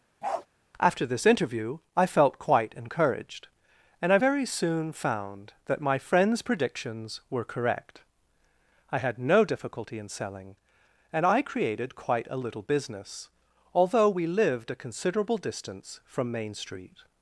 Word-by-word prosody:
After 175 -3 +4
this 125 - -3
interview 140 - +3 0.2
I 180 - +6
felt 150 -6 +4
quite 110 -1 +3
encouraged, 115 -1 -2 0.5
and 175 +2 +3
I 195 - +10
very 270 +5 +4
soon 165 -7 -1
found 100 -6 -5
that 135 - -2
my 135 -2 +1
friend's 185 - +3
predictions 115 - -4
were - - -3
correct. - - -3 0.9
I - - +1
had - - -2
no 205 - +6
difficulty 115 - -7
in 105 -1 -13
selling, 95 0 -9 0.6
and 160 +2 +1
I 235 +9 +5
created 120 - -3
quite 120 -3 -2
a - - -5
little 115 -4 -7
business, 115 -5 -4 0.5
although 185 +4 +6
we 180 -4 -1
lived 165 - +1
a - - -6
considerable 185 - -2
distance 100 - -9
from 130 -4 -4
Main 110 -3 -6
Street. 90 -2 -12
135 Hz, 140 wpm, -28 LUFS, 110-180 Hz, 0.9 s, I